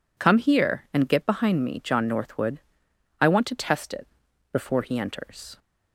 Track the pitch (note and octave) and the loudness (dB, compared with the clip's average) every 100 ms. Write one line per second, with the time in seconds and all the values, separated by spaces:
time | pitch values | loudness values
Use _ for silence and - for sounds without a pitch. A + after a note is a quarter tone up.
0 | _ _ E3+ A3 C#4+ C#4+ - - _ C#3+ | _ _ 4 4 4 2 2 -2 _ 0
1 | C3+ D3+ - G#3 A3 F3 B2+ - - B2 | 2 2 0 -2 0 0 -2 -6 -2 -2
2 | A2+ A2+ - - A2 C#3 _ _ _ _ | 0 -2 -4 -4 -4 -4 _ _ _ _
3 | _ _ D3+ G3 A#3+ B3 - D#3 - - | _ _ 2 4 -2 -8 -2 -4 -2 -14
4 | - _ _ _ _ - - C3 A#2+ B2 | -14 _ _ _ _ -6 -2 -4 -2 -4
5 | G2 - - - - - _ _ _ | -6 -8 -16 -18 -20 -20 _ _ _